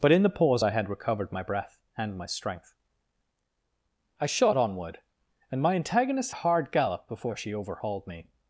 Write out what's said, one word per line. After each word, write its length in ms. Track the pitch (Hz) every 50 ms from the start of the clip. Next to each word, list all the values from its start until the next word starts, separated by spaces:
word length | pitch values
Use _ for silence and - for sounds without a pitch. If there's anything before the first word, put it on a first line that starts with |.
But 100 | - 143
in 120 | 160 185 202
the 60 | 202
pause 340 | 196 - 170 143 127 117
I 100 | 113 101
had 180 | 107 113 104 95
recovered 440 | 101 - - - 113 101 98 - -
my 100 | 95 92
breath 340 | - 101 101 98 - _ _ _ _ _
and 200 | - 110 107 98
my 80 | 90 87
strength. 480 | - - - - 104 92 87 _ _ _ _ _ _ _ _ _ _ _ _ _ _ _ _ _ _ _ _ _ _ _ _ _ _ _ _ _ _ _ _
I 60 | 151
shot 300 | 143 - - - - 135
onward, 420 | 131 120 104 95 92 85 82 85 - _ _ _ _ _ _ _ _ _ _
and 100 | 131 131
my 140 | 139 170 190
antagonist 580 | 180 156 - 180 233 262 262 269 269 247 -
a 140 | - - -
hard 280 | 170 170 170 147 -
gallop 380 | - 156 135 104 90 - _ _
before 260 | 120 - - 120 104
she 180 | - - 107 104
overhauled 520 | 107 98 98 90 - - 107 101 98 -
me. 260 | 95 85 85 82 _ _ _ _